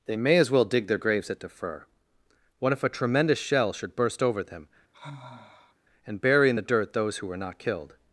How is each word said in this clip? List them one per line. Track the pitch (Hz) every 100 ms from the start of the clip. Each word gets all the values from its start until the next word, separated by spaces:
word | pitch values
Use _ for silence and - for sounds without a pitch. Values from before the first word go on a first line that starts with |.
They | - 110
may | 127 175
as | 127
well | 135
dig | 104 123 101
their | 104
graves | 110 107 -
at | -
defer; | 92 - 90 76 - _ _ _ _ _ _ _
what | 131
if | 135
a | 131
tremendous | - 123 135 160 135
shell | - 139 107
should | - 95
burst | - 120 -
over | 127 104
them, | 90 87 76 _ _ _ 143 135 127 120 107 - _ _ _ _ -
and | 101
bury | 127 143 135
in |
the | 117
dirt | 98 117 101
those | 113 107 -
who | 98
were | 90
not | 95 90
killed? | - 92 71 - _